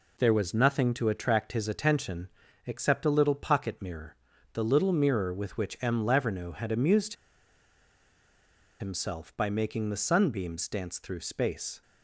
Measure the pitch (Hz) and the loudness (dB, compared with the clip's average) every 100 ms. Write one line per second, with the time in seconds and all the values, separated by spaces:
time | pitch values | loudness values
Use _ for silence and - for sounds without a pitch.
0 | _ _ 120 107 92 110 135 143 123 120 | _ _ 4 4 2 4 4 4 0 2
1 | 113 107 - 110 - 117 104 104 151 147 | 0 0 2 2 2 -4 -4 0 2 2
2 | - 104 90 _ _ _ - - - 135 | -2 -6 -8 _ _ _ -10 -4 0 2
3 | 156 147 147 139 - 147 - - 95 80 | 2 4 4 2 0 0 0 -6 -8 -8
4 | 80 _ _ _ _ - 113 139 190 170 | -12 _ _ _ _ -2 4 4 4 2
5 | 143 117 92 92 101 - 101 - 123 117 | 2 2 0 -2 -6 -4 -6 -2 -2 0
6 | 107 135 127 92 87 80 107 113 143 208 | 2 2 0 -4 -8 -8 -4 0 4 2
7 | - - _ _ _ _ _ _ _ _ | 0 -14 _ _ _ _ _ _ _ _
8 | _ _ _ _ _ _ _ _ 98 90 | _ _ _ _ _ _ _ _ -8 -6
9 | - 82 - - 107 104 110 110 107 104 | -6 -8 -10 -2 0 0 -2 -2 -2 -4
10 | - 180 185 104 87 82 - 101 92 - | 0 2 2 0 -6 -6 -6 -6 -6 -10
11 | - 90 - - 120 80 - - _ _ | -8 -8 -8 -2 -2 -2 -10 -12 _ _